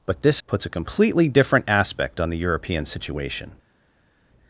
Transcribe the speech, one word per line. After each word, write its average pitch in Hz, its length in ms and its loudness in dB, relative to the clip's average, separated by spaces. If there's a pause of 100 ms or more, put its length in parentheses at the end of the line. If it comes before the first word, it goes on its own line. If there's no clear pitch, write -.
"But - 180 -4
this 147 240 4
puts - 180 -2
a - 60 -6
completely 170 580 2
different 131 400 4
aspect 101 500 0
on 85 120 -2
the 82 80 -4
European 82 480 -2
situation. - 640 -8 (960)